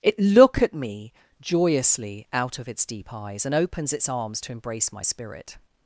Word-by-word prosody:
It 210 +1 +2
look 235 +7 +7
at 235 - +2
me 110 -5 -10 0.3
joyously 130 - +1
out 125 0 -3
of 125 - -13
its 120 - -2
deep 110 -2 -13
eyes 105 -1 -7
and 135 +2 -3
opens 160 -2 -1
its 150 - -1
arms 110 -4 -5
to 125 - -10
embrace 115 -2 -3
my - - -15
spirit. - - -6
125 Hz, 185 wpm, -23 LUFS, 110-160 Hz, 0.3 s, look